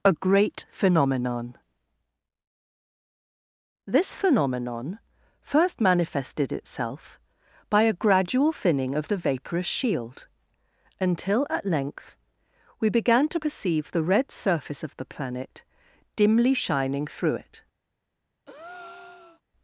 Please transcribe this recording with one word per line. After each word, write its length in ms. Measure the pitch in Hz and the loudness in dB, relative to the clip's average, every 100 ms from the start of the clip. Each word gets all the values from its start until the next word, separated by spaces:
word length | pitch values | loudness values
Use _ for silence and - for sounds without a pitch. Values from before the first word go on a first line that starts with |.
A 100 | 196 | 4
Great 520 | 180 185 196 208 - - | 2 2 2 2 -2 -14
Phenomenon. 840 | - 196 170 139 131 123 120 120 123 _ _ _ _ _ _ _ _ _ _ _ _ _ _ _ _ _ _ _ _ _ _ | 0 4 4 4 2 -2 -4 -6 -14 _ _ _ _ _ _ _ _ _ _ _ _ _ _ _ _ _ _ _ _ _ _
This 300 | - 240 370 | 0 0 0
phenomenon 800 | - 381 233 139 127 123 117 131 208 _ _ _ _ | 0 2 4 2 -2 -4 -6 -8 -10 _ _ _ _
first 360 | - 294 339 - | -2 2 2 2
manifested 720 | 208 175 170 143 127 - 139 | 2 2 0 -4 -6 -4 -4
itself 680 | 143 - - 117 127 - - _ _ _ _ _ | -4 -8 -6 -6 -6 -16 -20 _ _ _ _ _
by 140 | 208 | 2
a 100 | 226 | 2
gradual 580 | 190 214 190 180 254 302 | 0 2 2 2 2 0
thinning 440 | - 185 143 131 | 0 0 0 0
of 140 | 147 151 | -2 -2
the 80 | - | -2
vaporous 500 | 160 131 - 170 180 | -2 -4 -4 -4 -4
shield, 600 | - 254 151 117 131 - _ _ _ _ _ _ _ | -2 -2 -2 -6 -14 -20 _ _ _ _ _ _ _
until, 460 | 185 170 196 214 285 | 0 0 0 -2 0
at 160 | 320 | -4
length, 500 | 202 156 139 - - _ _ _ _ _ _ _ | -2 -2 -2 -8 -20 _ _ _ _ _ _ _
we 80 | 214 | 0
began 400 | 233 196 233 302 | 2 4 2 2
to 140 | 311 | -2
perceive 520 | 302 - 185 156 151 | -4 -4 -2 -2 0
the 120 | 170 | -2
red 280 | 160 202 269 | 2 0 0
surface 520 | - 208 165 - 147 | -4 -2 -2 -4 -10
of 120 | - - | -10 -10
the 100 | - | -12
planet 560 | - 131 123 131 - _ _ _ _ _ | -8 -6 -6 -10 -14 _ _ _ _ _
dimly 380 | - 214 226 240 | 2 4 4 4
shining 540 | 262 - 143 135 139 147 | 2 0 0 0 -2 -6
through 300 | - 170 120 | -2 0 0
it. 260 | - - _ _ _ _ _ _ _ _ - 571 659 359 349 - 392 370 359 330 _ _ | -6 -20 _ _ _ _ _ _ _ _ -20 -18 -16 -16 -16 -18 -20 -20 -20 _ _ _